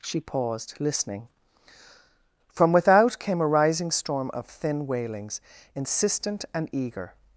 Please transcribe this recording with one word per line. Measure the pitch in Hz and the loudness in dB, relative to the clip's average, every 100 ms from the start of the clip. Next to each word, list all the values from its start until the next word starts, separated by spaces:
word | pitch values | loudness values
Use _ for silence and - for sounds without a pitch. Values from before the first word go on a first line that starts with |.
She | - 160 | -4 -6
paused, | - 139 120 113 - - | -4 -4 -2 -4 -8 -4
listening. | 147 - - 101 117 _ _ _ - - - - _ _ _ _ _ | -4 -2 -6 -8 -12 _ _ _ -20 -20 -20 -20 _ _ _ _ _
From | - 170 | 2 6
without | 175 180 190 240 - | 6 8 8 6 0
came | - 175 | -4 0
a | 156 | 2
rising | 151 156 165 170 | 4 4 2 -2
storm | - - 139 131 | -4 -2 -4 -4
of | - | -8
thin | - - 156 147 | -12 -6 -4 -4
wailings, | 139 123 117 107 104 - _ - - | -2 -4 -4 -8 -10 -12 _ -20 -14
insistent | - 135 - 208 - 208 208 - | -8 -6 -2 0 -2 -4 -8 -6
and | 160 160 | -6 -4
eager. | 135 127 98 87 _ _ | -4 -6 -6 -12 _ _